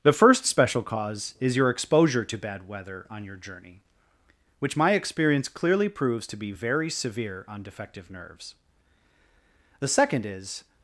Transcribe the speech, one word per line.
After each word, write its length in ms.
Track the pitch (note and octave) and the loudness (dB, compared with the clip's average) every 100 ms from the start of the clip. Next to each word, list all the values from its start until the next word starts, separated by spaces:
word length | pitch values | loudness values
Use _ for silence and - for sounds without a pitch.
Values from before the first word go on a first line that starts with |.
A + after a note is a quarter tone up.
The 100 | D3 | 4
first 340 | C#3 A#3 B3+ - | 8 6 6 4
special 340 | - B2 B2 | 4 4 2
cause 540 | - A2+ G#2+ G#2+ - - | -4 -6 -4 -8 -10 -2
is 160 | B2+ | 0
your 140 | B2 C3 | 2 2
exposure 560 | B2 - D#3 E3 B2 | 0 4 6 6 2
to 120 | G#2+ G#2+ | -2 -8
bad 300 | G#2 G2 F#2 | -8 -10 -10
weather 380 | G2+ F#2+ F#2+ - | -12 -10 -14 -12
on 140 | G#2+ | -12
your 100 | G2 | -12
journey, 460 | G2 F#2 F2+ F2+ F2+ _ _ _ _ _ _ _ _ | -14 -14 -16 -18 -20 _ _ _ _ _ _ _ _
which 160 | C#3 D3+ | -4 0
my 160 | E3 | 2
experience 560 | G3+ - - D#3 C#3+ C3 | 2 0 0 2 2 0
clearly 400 | - E3+ G3 G#3 | -2 0 2 0
proves 360 | G3+ C3 A#2 - | 0 -2 -2 -6
to 100 | G#2 | -10
be 160 | G#2 | -10
very 400 | F#2 A#2 D3 D#3+ | -6 -4 -2 -2
severe 540 | - B2+ G#2+ G#2+ F#2 - | -6 -6 -6 -8 -8 -12
on 160 | G#2 | -14
defective 480 | G2 - G2+ - F2 | -14 -12 -14 -14 -16
nerves. 420 | F#2 E2+ D#2+ - - _ _ _ _ _ _ _ _ _ _ _ _ | -16 -16 -18 -20 -20 _ _ _ _ _ _ _ _ _ _ _ _
The 80 | C#3 | 0
second 380 | - C#4 C3 | 2 2 2
is 400 | G#2 F#2+ F#2+ - _ _ | -4 -10 -12 -14 _ _